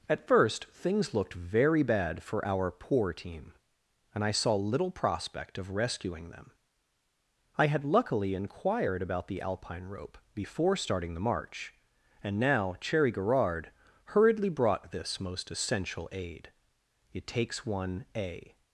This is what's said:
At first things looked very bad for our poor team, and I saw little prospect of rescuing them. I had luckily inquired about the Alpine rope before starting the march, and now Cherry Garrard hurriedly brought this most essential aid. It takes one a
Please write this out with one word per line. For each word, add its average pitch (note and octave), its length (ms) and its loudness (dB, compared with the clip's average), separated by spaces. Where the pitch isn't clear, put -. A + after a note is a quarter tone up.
At - 200 0
first D#3+ 380 6
things G3 480 -2
looked G2+ 200 0
very A#2 500 4
bad F#2 400 2
for - 240 -4
our F#2+ 260 0
poor G#2 420 0
team, E2 400 -12
and G#2 100 0
I G#2+ 80 2
saw A2 240 2
little A#2+ 360 0
prospect - 680 -4
of F#2+ 120 -8
rescuing F#2+ 600 -4
them. - 220 -18
I D3+ 100 4
had D3 180 0
luckily C#3 500 2
inquired G2 680 -2
about F2+ 260 -2
the F#2+ 140 -6
Alpine F2+ 420 -8
rope F#2 340 -12
before D#3+ 420 0
starting F2 380 -2
the E2 60 -6
march, - 540 -4
and G2+ 160 -2
now A2 400 2
Cherry D3+ 320 2
Garrard G2 600 0
hurriedly G#3+ 440 4
brought A2 420 2
this - 280 -6
most F2+ 320 -6
essential F2+ 600 -4
aid. F2+ 400 -10
It - 160 -8
takes - 380 -4
one F#2 400 -4
a F#2 400 -8